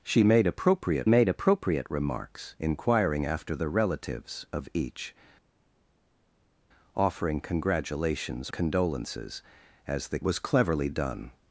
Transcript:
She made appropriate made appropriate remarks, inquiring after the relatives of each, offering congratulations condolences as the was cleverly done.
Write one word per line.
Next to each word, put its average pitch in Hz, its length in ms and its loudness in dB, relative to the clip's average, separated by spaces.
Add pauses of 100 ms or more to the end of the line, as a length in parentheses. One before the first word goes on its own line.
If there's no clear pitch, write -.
She - 200 4
made 107 240 6
appropriate 85 600 0
made 113 220 6
appropriate 85 600 0
remarks, 71 720 -6
inquiring 78 680 2
after 80 300 -4
the 78 140 -2
relatives 80 840 -4
of 71 200 -6
each, - 420 -6 (1800)
offering 85 460 0
congratulations 78 1080 -2
condolences 76 960 -2 (440)
as 71 200 -4
the 78 160 -4
was 92 160 0
cleverly 80 500 2
done. 64 420 -6 (180)